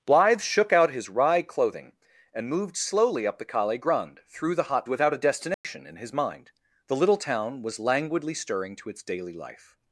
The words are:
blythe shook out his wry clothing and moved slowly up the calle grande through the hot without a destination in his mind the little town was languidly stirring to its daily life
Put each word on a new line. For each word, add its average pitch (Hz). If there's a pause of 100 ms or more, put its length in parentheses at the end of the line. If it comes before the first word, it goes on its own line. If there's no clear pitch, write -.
blythe 196
shook -
out 165
his 123
wry 143
clothing 90 (400)
and 113
moved 185
slowly 196
up 101
the -
calle 110
grande 123
through 165
the 165
hot 127
without 143
a 139
destination 143
in 87
his 110
mind 117 (360)
the 135
little 185
town 123
was 110
languidly 151
stirring 98
to -
its -
daily 90
life 69 (140)